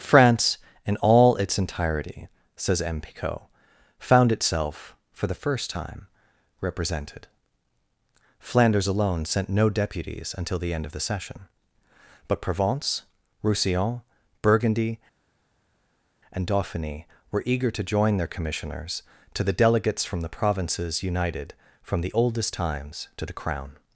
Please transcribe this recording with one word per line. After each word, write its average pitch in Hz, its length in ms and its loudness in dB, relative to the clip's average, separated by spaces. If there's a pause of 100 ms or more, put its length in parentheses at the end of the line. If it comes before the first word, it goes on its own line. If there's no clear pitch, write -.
"France 123 560 6 (260)
in 101 140 0
all 120 400 6
its 98 220 -2
entirety," 85 680 -2 (300)
says 87 240 0
M. 82 200 -4
Picot, - 460 -8 (520)
"found 123 320 6
itself, 80 640 -4 (180)
for - 140 -4
the 90 100 -4
first - 320 -4
time, - 380 -10 (520)
represented; 85 680 -6 (1120)
Flanders 107 480 4
alone 95 380 0
sent 98 220 -2
no 107 220 4
deputies 90 680 -6
until 90 220 -4
the 85 160 -2
end 80 140 -4
of 80 80 -10
the 87 80 -10
session; - 480 -8 (800)
but 95 120 2
Provence, 98 600 0 (400)
Roussillon, 104 600 0 (380)
Burgundy, 113 600 2 (1300)
and 92 160 -4
Dauphiny 80 580 -2 (240)
were 104 160 0
eager 123 240 0
to 104 140 -4
join 107 320 2
their 87 120 0
commissioners 78 760 -8 (300)
to - 100 -4
the 92 100 2
delegates 113 520 2
from 87 160 -4
the 82 80 -6
provinces 90 720 -2
united 87 500 -4 (280)
from 90 180 -2
the 85 140 -4
oldest 117 400 0
times 73 640 -6
to - 80 -4
the - 140 -10
crown." 71 380 -6 (180)